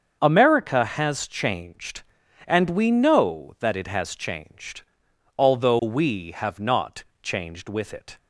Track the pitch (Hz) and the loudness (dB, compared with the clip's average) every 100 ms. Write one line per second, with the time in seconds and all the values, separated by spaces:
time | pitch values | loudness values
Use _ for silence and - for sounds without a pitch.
0 | _ _ 151 170 277 302 - 131 113 - | _ _ 4 6 6 6 2 0 0 -2
1 | 151 143 - - 131 90 87 - - - | -4 -4 -8 -4 -4 -4 -10 -16 -16 -16
2 | - _ _ _ - 175 175 170 226 240 | -18 _ _ _ 0 2 2 0 2 2
3 | 294 294 101 82 69 - 113 95 90 98 | 4 4 2 -4 -14 -4 -2 -2 -4 -6
4 | 85 - - 82 - - - - _ _ | -6 -8 -10 -10 -14 -18 -18 -18 _ _
5 | _ _ _ - 135 127 123 120 117 120 | _ _ _ 2 2 4 2 2 0 0
6 | 165 101 85 - 104 98 107 120 69 - | -2 -2 -8 -6 -8 -4 -2 -2 -2 -12
7 | - _ - 101 85 85 - 104 101 - | -20 _ -8 -6 -8 -12 -8 -8 -8 -12
8 | - - | -18 -20